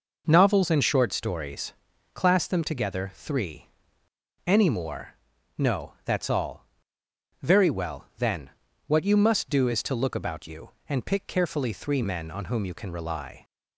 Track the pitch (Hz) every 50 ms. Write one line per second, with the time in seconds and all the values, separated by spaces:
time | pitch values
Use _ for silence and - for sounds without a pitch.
0 | _ _ _ _ _ - 156 170 190 196 208 196 180 - 165 147 127 - - 131
1 | 123 104 - - - 113 90 82 76 71 69 - - - _ _ _ _ _ _
2 | _ _ _ - - 180 180 180 - - 180 170 156 - 147 120 110 98 92 92
3 | 95 95 - - - - 143 131 101 85 76 - - _ _ _ _ _ _ _
4 | _ _ _ _ _ _ _ _ _ 175 185 220 214 165 113 95 82 78 71 71
5 | - - _ _ _ _ _ _ _ _ _ - 139 127 104 82 73 - - _
6 | _ - 110 101 - - 123 98 82 71 65 - _ _ _ _ _ _ _ _
7 | _ _ _ _ _ _ _ _ - 127 185 208 196 170 113 92 90 82 69 69
8 | - _ _ - 120 113 95 82 69 - _ _ _ _ _ _ _ - 147 160
9 | 160 196 208 208 202 220 220 - - - - 139 127 123 120 - - - 135 117
10 | 123 123 - 107 85 90 80 78 - 78 80 78 - - _ _ _ - 143 131
11 | - - 190 196 _ - - 185 180 - - 156 131 120 101 - - - 143 135
12 | 113 95 92 85 80 80 80 98 95 85 123 110 101 92 85 - - 95 85 85
13 | 80 82 82 76 69 64 - - - _ _ _ _ _ _